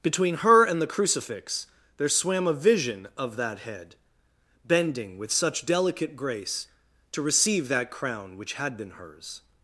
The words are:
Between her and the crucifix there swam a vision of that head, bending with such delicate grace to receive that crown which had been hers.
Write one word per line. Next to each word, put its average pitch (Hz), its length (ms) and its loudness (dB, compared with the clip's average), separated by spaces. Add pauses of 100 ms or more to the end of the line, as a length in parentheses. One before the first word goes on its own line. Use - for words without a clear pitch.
Between 170 340 2
her 226 280 8
and 170 160 0
the 156 60 2
crucifix - 800 -2 (320)
there 143 100 0
swam 185 400 0
a 160 60 2
vision 139 540 2 (100)
of 123 180 -6
that 113 240 -4
head, 95 360 -12 (680)
bending 131 540 0
with 107 120 -10
such - 360 -2
delicate 170 500 0
grace 123 520 -6 (440)
to - 80 -6
receive 151 480 2
that 123 220 0
crown 104 480 -8
which 104 160 -10
had 139 240 -6
been 98 140 -10
hers. - 500 -16 (220)